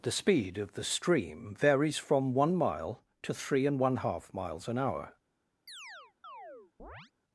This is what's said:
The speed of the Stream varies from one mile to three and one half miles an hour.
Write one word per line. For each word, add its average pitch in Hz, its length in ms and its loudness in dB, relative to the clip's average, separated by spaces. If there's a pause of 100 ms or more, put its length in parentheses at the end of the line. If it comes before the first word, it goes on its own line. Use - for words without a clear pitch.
The 123 80 -2
speed 104 460 2
of 101 140 -6
the - 120 -8
Stream 85 720 -2
varies 147 440 4
from 135 340 2
one 147 220 4
mile 92 480 -2 (180)
to - 140 -6
three 135 320 2
and 143 120 2
one 131 180 4
half 95 360 -4
miles 87 340 -6
an 120 120 -2
hour. 101 340 -2 (2250)